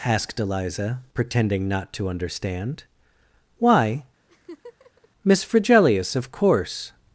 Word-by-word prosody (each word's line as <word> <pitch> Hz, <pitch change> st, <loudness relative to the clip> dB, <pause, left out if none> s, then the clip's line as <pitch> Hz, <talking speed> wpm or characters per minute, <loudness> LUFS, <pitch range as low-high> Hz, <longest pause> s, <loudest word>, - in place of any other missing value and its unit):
asked 115 Hz, 0 st, -1 dB
Eliza, 100 Hz, +3 st, -4 dB
pretending 110 Hz, -5 st, -1 dB
not 95 Hz, -1 st, -4 dB
to 100 Hz, -3 st, -5 dB
understand. 90 Hz, -, -6 dB, 0.7 s
"Why, 145 Hz, -, +3 dB, 1.2 s
Miss 195 Hz, -1 st, +5 dB
Fregelius, 205 Hz, -, +4 dB
of 130 Hz, 0 st, -4 dB
course." 180 Hz, -, 0 dB
110 Hz, 90 wpm, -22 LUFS, 95-145 Hz, 1.2 s, Miss